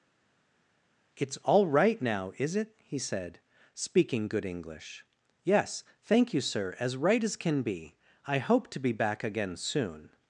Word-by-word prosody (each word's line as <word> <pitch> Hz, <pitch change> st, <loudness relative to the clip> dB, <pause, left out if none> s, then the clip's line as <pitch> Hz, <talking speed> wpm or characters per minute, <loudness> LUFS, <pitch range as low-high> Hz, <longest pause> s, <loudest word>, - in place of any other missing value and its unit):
"It's 140 Hz, 0 st, -4 dB
all 195 Hz, +5 st, +5 dB
right 195 Hz, +8 st, +4 dB
now, 100 Hz, -6 st, -2 dB
is 145 Hz, +8 st, -2 dB
it?" 220 Hz, +1 st, -2 dB
he 145 Hz, -, -6 dB
said, 95 Hz, -10 st, -5 dB, 0.3 s
speaking 130 Hz, -, +1 dB
good 105 Hz, -1 st, -3 dB
English. 85 Hz, -4 st, -10 dB, 0.4 s
"Yes, -, -, +2 dB, 0.2 s
thank 235 Hz, +2 st, +4 dB
you, 145 Hz, -, +2 dB
sir, 100 Hz, -6 st, -3 dB
as 125 Hz, +1 st, -2 dB
right 205 Hz, -, +3 dB
as 215 Hz, -1 st, -1 dB
can 160 Hz, -10 st, 0 dB
be. 85 Hz, -, -6 dB, 0.3 s
I 140 Hz, -1 st, +1 dB
hope 235 Hz, -, +2 dB
to -, -, -7 dB
be 130 Hz, -3 st, 0 dB
back 110 Hz, -1 st, -1 dB
again 100 Hz, -5 st, -3 dB
soon." 90 Hz, -, -3 dB
130 Hz, 155 wpm, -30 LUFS, -, 0.4 s, all